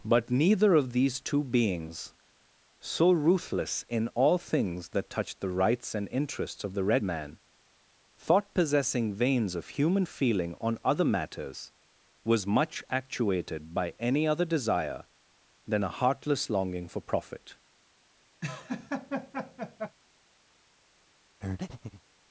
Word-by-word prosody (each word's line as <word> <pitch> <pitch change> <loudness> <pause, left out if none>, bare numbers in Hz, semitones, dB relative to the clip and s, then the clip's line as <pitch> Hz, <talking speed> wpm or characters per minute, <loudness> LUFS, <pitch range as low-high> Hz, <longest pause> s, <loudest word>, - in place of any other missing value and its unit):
But 120 +1 +3
neither 190 +9 +6
of 135 -6 +4
these 130 +1 +2
two 145 0 0
beings, 95 - -1 0.6
so 175 +3 +4
ruthless 175 +2 +2
in 115 -1 -1
all 145 +9 +4
things 90 - -2
that - - -3
touched - - -4
the 95 - -2
rights 95 +7 +1
and 105 -2 -3
interests 140 +2 -3
of 100 -2 -5
the 100 -1 -1
red 105 +1 +3
man, 80 -7 -5 0.8
thought 200 +1 +2
possessing 140 - +2
veins 120 -4 +2
of 85 - -6
human 185 +7 +2
feeling 100 - 0
on 115 0 -1
other - - +3
matters, 65 - -3 0.5
was 115 -3 +2
much 150 +10 +1
actuated 95 -11 -2
by 85 -1 -2
any 135 +7 +2
other 155 +3 +2
desire 160 -9 -1 0.6
than 105 -1 +1
a 95 - 0
heartless 135 - 0
longing 90 -3 -2
for - - -7
profit. - - -6
120 Hz, 115 wpm, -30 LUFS, 95-145 Hz, 0.8 s, neither